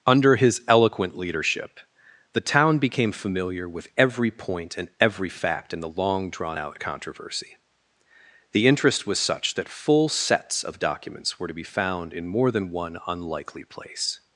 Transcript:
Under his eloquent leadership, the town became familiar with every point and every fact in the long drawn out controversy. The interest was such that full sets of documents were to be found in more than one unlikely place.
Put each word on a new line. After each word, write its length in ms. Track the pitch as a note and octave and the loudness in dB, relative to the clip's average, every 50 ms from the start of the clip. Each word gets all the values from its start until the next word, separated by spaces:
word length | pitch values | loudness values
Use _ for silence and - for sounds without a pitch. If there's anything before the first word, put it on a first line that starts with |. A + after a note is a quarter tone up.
| _ | _
Under 280 | B2+ B2+ C#3 C3+ C#3 C3 | 6 6 8 8 6 6
his 280 | A2+ C3 A#2+ G#2+ - - | 6 6 4 4 2 0
eloquent 480 | - A#2 A#2 A2+ G#2+ - - F#2+ F2+ - | 4 4 6 6 4 2 0 -4 -4 -4
leadership, 640 | F2+ F2+ F2 D#2+ D#2 D2+ - - A2+ - - _ - - _ _ _ _ - - _ _ _ | -6 -6 -4 -4 -2 -2 -2 -4 -4 -8 -12 _ -20 -20 _ _ _ _ -20 -20 _ _ _
the 80 | _ A#2 | _ -4
town 380 | - - - C#3+ D3+ D#3+ D#3 D3 | -2 2 4 4 6 6 4 2
became 340 | C#3 B2 - - A#2+ G#2+ | 2 0 0 0 0 0
familiar 560 | G2 - - G2+ F#2 F#2 F#2 F#2 F#2 F2+ F2+ F2 | -2 -4 -4 -2 -2 -2 -2 -2 -4 -6 -8 -8
with 200 | E2+ E2 - - _ - | -10 -10 -12 -6 _ 4
every 320 | C3 C3 A#2+ A#2+ A#2+ A2+ | 4 4 4 0 0 0
point 480 | - - - - F#2 F2 E2+ E2+ - - | -2 -4 -6 -6 -4 -4 -6 -8 -8 -8
and 100 | F#2 - _ _ | -8 -8 _ _
every 300 | A2+ A2+ G2+ - F#2+ F2 | 4 4 4 0 -6 -6
fact 460 | - - - F2 D#2+ - - _ - | -4 -4 -2 -2 -2 -4 -6 _ -8
in 80 | E2 | -8
the 80 | E2 E2 | -8 -6
long 400 | D#2+ F#2+ F#2 G2 F#2+ F#2+ F#2+ F2+ | -2 0 0 2 2 0 -2 -4
drawn 280 | - - F2+ D#2+ D#2+ | -6 -6 -6 -6 -4
out 240 | D#2 D2 D2 - - | -6 -8 -8 -10 -8
controversy. 800 | - E2+ D2 C#2 - - - - - - - - - - - _ _ _ _ _ _ _ _ _ _ _ _ _ _ _ _ _ _ _ | -6 -6 -6 -8 -10 -14 -14 -14 -14 -10 -10 -10 -12 -12 -20 _ _ _ _ _ _ _ _ _ _ _ _ _ _ _ _ _ _ _
The 160 | - G#2+ A2+ | 0 4 6
interest 400 | B2+ C#3+ - - C#3 - - - | 6 6 6 4 2 2 2 -4
was 100 | - D#2 | -4 -4
such 380 | - - - E2+ - - - - | -2 -2 -2 -4 -2 -4 -4 -4
that 120 | - F2 | -4 -6
full 400 | - - - - - D3+ D3+ D#3 | -6 -12 -6 0 2 4 4 4
sets 560 | D3+ - - - - A2 - - - - - - | 2 0 -4 0 0 0 0 0 -6 -8 -6 -6
of 160 | - D#2+ - | -8 -8 -4
documents 600 | - D#2 D2 - - - - - - - - _ | -4 -4 -4 -4 -8 -14 -14 -8 -8 -8 -8 _
were 80 | F2+ | -10
to 60 | E2 D#2 | -8 -8
be 100 | E2 E2 | -10 -12
found 500 | - - G#2+ G2 F#2 F#2 F2 E2+ E2 D#2+ | -6 -4 -2 -2 -2 -2 -4 -6 -8 -8
in 140 | E2+ E2+ | -8 -8
more 240 | F2 F#2 A#2 C3 B2+ | -4 -2 0 0 2
than 180 | A2+ G#2+ F#2+ F2 | 0 0 -4 -2
one 300 | E2+ F2 E2+ E2 E2 F2 - | -6 -6 -6 -8 -10 -10 -8
unlikely 560 | - F2 F2 F2 E2 D#2+ D2 C#2+ - - D2+ - | -8 -6 -6 -6 -6 -6 -6 -8 -10 -16 -16 -18
place. 560 | _ - - - - - - - - - - _ _ _ | _ -16 -16 -16 -16 -10 -8 -6 -6 -8 -10 _ _ _